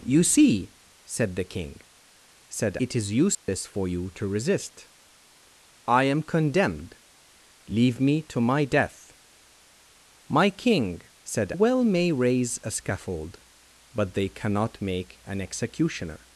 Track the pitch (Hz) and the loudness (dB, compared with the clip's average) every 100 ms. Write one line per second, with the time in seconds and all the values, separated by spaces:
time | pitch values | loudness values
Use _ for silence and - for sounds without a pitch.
0 | 113 143 175 - 294 101 87 - - - | 4 4 6 6 6 4 -4 -16 -20 -20
1 | - - 107 90 90 101 76 - - - | -12 -4 -2 -2 -6 -8 -10 -14 -20 -20
2 | - - - - - - 107 87 135 127 | -20 -20 -20 -20 -14 -2 -2 -2 -2 -2
3 | 101 110 196 - - 95 - 101 92 87 | 0 2 2 0 -4 -6 -6 -4 -2 -2
4 | 92 - 101 104 135 190 - - - - | -6 -6 -4 -2 0 -2 -4 -16 -20 -20
5 | - _ _ - - - - - - 120 | -20 _ _ -20 -20 -20 -20 -12 2 2
6 | 135 147 151 170 151 151 165 76 85 - | 4 0 0 0 2 2 0 -4 -12 -20
7 | - _ - - - - - 104 123 117 | -20 _ -20 -20 -20 -20 -4 2 2 2
8 | 135 151 151 131 117 139 147 147 101 - | 0 0 -2 -2 0 2 2 0 0 -6
9 | - - - - - - - _ - - | -20 -20 -20 -20 -20 -20 -20 _ -20 -20
10 | _ _ - 127 202 202 247 196 101 85 | _ _ -2 2 2 2 2 2 0 -6
11 | - _ - - 98 170 226 254 233 180 | -14 _ -8 -4 -2 0 2 4 2 2
12 | 175 139 123 127 123 - 110 - - 98 | 2 2 2 2 0 -4 -8 -8 -6 -6
13 | - 85 80 - - - - - - 107 | -6 -8 -8 -14 -20 -20 -20 -20 -10 -4
14 | 98 101 98 - 110 101 113 - 98 92 | -2 -2 -4 -4 -2 0 -2 -4 -4 -4
15 | 90 - - 98 92 - 120 - 160 - | -6 -16 -10 -8 -8 -6 -8 -2 -4 -2
16 | 85 76 - | -10 -12 -20